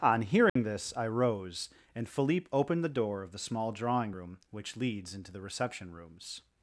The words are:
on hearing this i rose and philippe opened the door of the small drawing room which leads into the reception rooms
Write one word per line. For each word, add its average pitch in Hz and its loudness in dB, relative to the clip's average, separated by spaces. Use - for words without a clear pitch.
on 113 6
hearing 156 6
this 107 -4
i 117 0
rose 110 0
and 117 -6
philippe 156 2
opened 151 2
the 170 -2
door 110 0
of 92 -12
the 98 -14
small 113 -2
drawing 117 0
room 90 -10
which 104 -10
leads 104 -4
into 92 -12
the 95 -10
reception 98 -6
rooms 85 -14